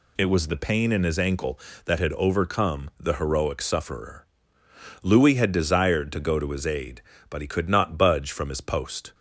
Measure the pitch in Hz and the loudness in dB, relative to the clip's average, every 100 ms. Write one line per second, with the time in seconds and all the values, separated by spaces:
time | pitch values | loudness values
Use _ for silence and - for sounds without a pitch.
0 | _ - 95 92 78 82 - 110 117 104 | _ -2 2 2 0 -4 -2 0 2 2
1 | 85 80 92 92 65 65 - - - 87 | 2 0 0 -2 -4 -8 -16 -12 -4 0
2 | 82 - 95 95 92 - 98 71 71 _ | 0 2 2 2 0 0 -2 -2 -10 _
3 | 82 76 76 78 76 69 - 85 - 62 | -4 -2 0 0 0 -4 -4 -4 -4 -10
4 | 52 - _ _ _ _ _ - - - | -12 -18 _ _ _ _ _ -20 -20 -6
5 | 92 110 147 131 113 87 76 90 92 82 | 4 8 8 6 2 0 2 2 4 2
6 | 73 78 73 78 73 71 78 76 62 62 | -2 -4 -2 -2 -2 -4 -4 -4 -8 -16
7 | - - - 73 73 - 85 101 - 80 | -20 -20 -14 -10 -6 -4 2 2 0 2
8 | 95 76 71 - 71 67 - 76 65 - | 4 4 -4 -8 -6 -8 -6 -6 -6 -12
9 | - _ | -14 _